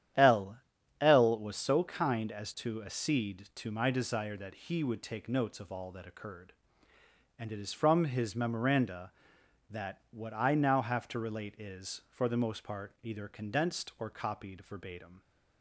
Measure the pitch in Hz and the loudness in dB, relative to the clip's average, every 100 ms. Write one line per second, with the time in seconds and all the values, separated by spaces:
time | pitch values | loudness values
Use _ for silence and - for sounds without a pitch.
0 | _ - 135 110 95 117 _ _ _ _ | _ 8 8 8 0 -12 _ _ _ _
1 | 151 143 117 113 104 - - 147 175 - | 8 8 8 4 -4 -4 2 2 2 -2
2 | 156 117 110 104 110 - 120 110 101 - | 0 0 -2 -6 -10 -6 -6 -6 -8 -6
3 | - 143 104 92 101 - 117 107 127 127 | 0 0 -2 -8 -16 -10 -8 0 0 0
4 | 117 113 107 101 98 - - 170 143 107 | -2 -4 -4 -8 -12 -14 -6 -4 -2 -4
5 | - 110 - 131 110 - 98 92 92 92 | -6 -10 -2 -2 -2 -6 -10 -8 -10 -12
6 | 104 - 107 90 90 _ _ _ _ - | -16 -14 -14 -14 -20 _ _ _ _ -20
7 | - _ _ - 113 107 101 - 156 165 | -20 _ _ -12 -8 -8 -8 2 4 4
8 | 160 127 113 104 120 113 127 139 110 90 | 2 0 -2 -2 -2 0 2 2 2 -4
9 | 92 _ - _ _ _ _ 104 98 - | -14 _ -20 _ _ _ _ -8 -8 -10
10 | _ 107 110 110 127 151 143 135 117 123 | _ -12 -10 0 2 4 4 2 2 -4
11 | - 120 113 107 104 - 104 92 95 - | -2 -6 -4 -4 -8 -10 -12 -12 -12 -14
12 | _ - 123 120 117 107 - 101 101 _ | _ -2 0 2 0 -2 -8 -8 -10 _
13 | 113 104 101 - 107 135 170 - - - | -10 -8 -10 -10 -2 0 0 -4 -12 -10
14 | 110 - 107 104 98 95 - 101 95 87 | -10 -6 -6 -6 -10 -14 -14 -12 -10 -12
15 | 85 92 _ _ _ _ | -14 -20 _ _ _ _